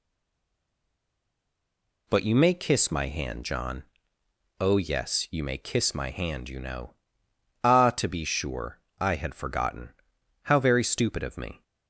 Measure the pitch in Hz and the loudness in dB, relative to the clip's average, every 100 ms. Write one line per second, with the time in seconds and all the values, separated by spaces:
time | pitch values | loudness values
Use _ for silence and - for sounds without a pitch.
0 | _ _ _ _ _ _ _ _ _ _ | _ _ _ _ _ _ _ _ _ _
1 | _ _ _ _ _ _ _ _ _ _ | _ _ _ _ _ _ _ _ _ _
2 | _ 101 104 117 170 180 - 135 - 73 | _ 0 4 4 4 2 0 2 2 -2
3 | 71 78 65 58 64 62 62 64 - _ | -4 -4 -6 -6 -6 -6 -6 -8 -12 _
4 | _ _ _ _ _ _ 98 101 76 69 | _ _ _ _ _ _ 2 2 2 -4
5 | 64 - - 80 69 65 - 123 - 71 | -2 -4 -4 -4 -4 -6 -4 -2 -2 -2
6 | 67 80 85 69 62 65 65 64 60 _ | -6 -4 -4 -4 -8 -10 -8 -8 -10 _
7 | _ _ _ _ _ _ 120 127 123 - | _ _ _ _ _ _ 4 6 6 4
8 | 87 85 78 - 73 64 58 - _ _ | -4 -4 -4 -4 -4 -6 -8 -12 _ _
9 | 95 78 76 - 65 65 62 57 60 _ | -2 0 -4 -6 -6 -2 -4 -4 -16 _
10 | _ _ _ _ - 147 127 123 113 - | _ _ _ _ 2 4 6 4 2 0
11 | 113 - - - 57 - _ _ | 0 0 -6 -8 -12 -12 _ _